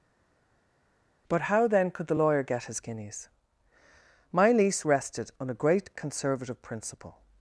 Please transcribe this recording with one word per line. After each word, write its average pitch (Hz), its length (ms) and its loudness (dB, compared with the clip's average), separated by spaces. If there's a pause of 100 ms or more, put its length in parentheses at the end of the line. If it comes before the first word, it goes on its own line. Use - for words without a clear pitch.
(1300)
But 165 140 0
how 214 240 2
then 196 240 2
could 170 160 -10
the 156 80 0
lawyer 151 300 2
get 123 220 -4
his - 160 -10
guineas? 110 480 -12 (1040)
My 196 200 6
lease 196 340 2
rested 135 440 0 (100)
on 131 100 -6
a 120 40 -6
great 170 400 0
conservative 131 680 -6
principle. - 600 -14 (180)